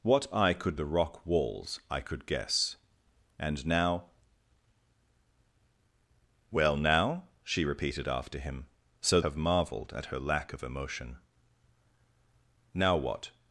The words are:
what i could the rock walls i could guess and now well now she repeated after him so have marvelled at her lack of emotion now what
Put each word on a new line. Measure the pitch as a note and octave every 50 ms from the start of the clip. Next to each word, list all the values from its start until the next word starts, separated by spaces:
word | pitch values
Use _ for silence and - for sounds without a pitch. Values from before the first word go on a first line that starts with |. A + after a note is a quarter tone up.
| -
what | A2 C3 C#3 C#3 - F2+
i | G#2+ G2+ F2+ F2
could | - - F#2 D#2
the | D#2+ D2+
rock | D2 D#2+ E2+ E2 D#2 - - _
walls | E2+ E2+ E2 C2+ A1+ G1+ G1+ G1+ - - - _ _
i | C#2+ C#2
could | - - D#2+ B1+ -
guess | - D#2 B1 G#1+ - - - - - - _ _ _ _ _ _ _ _ _ _ _ _ -
and | - D2+ D2+ C2+ C2
now | D#2+ E2 E2+ F2 F2 F2 F2 - _ _ _ _ _ _ _ _ _ _ _ _ _ _ _ _ _ _ _ _ _ _ _ _ _ _ _ _ _ _ _ _ _ _ _ _ _ _ _ _ _ _ _ _ _ _ _ _ _
well | - - D2+ D2+ D2
now | C#2+ D2+ D#2 D#2 D#2+ F#2+ B2+ E3 F3+ F3+ _ _ _
she | _ - - F#2 D#2+
repeated | C#2+ C#2 - D2+ C#2+ C#2 D2 C#2 C#2
after | B1+ B1+ - - - C#2
him | C#2 D2 C2+ C2 C2+ _ _ _ _ _ _ _
so | - - F#2 F2+
have | D#2+ D#2 C#2+
marvelled | D#2 D#2 E2+ F2+ F2+ E2 - - A1 A#1 -
at | - - C#2
her | - - C2
lack | C2 D2 D2+ D2+ D2 - -
of | D2
emotion | - B1 B1+ C#2 C2+ C2+ - - B1+ A#1+ B1 - _ _ _ _ _ _ _ _ _ _ _ _ _ _ _ _ _ _ _ _ _ _ _ _ _ _ _ _ _ _ -
now | F2+ F#2+ F#2 F2+
what | D#2+ C2+ B1 - - - - _ _ _ _